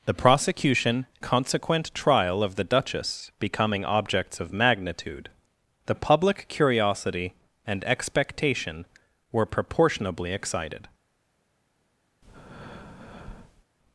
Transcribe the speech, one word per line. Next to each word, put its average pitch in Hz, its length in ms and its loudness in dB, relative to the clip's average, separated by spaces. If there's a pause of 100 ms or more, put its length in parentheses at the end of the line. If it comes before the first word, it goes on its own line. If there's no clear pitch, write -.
The - 100 0
prosecution 127 880 2 (180)
consequent 156 720 -2
trial 104 480 4
of 98 140 -2
the 98 80 -2
duchess - 720 -2
becoming 104 480 0
objects 101 520 0
of 82 140 -6
magnitude, 95 800 0 (560)
the 113 80 0
public 170 540 2
curiosity 101 880 0 (300)
and 98 180 -4
expectation 123 1000 -2 (480)
were 110 140 2
proportionably 95 880 0
excited. 85 540 -6 (3000)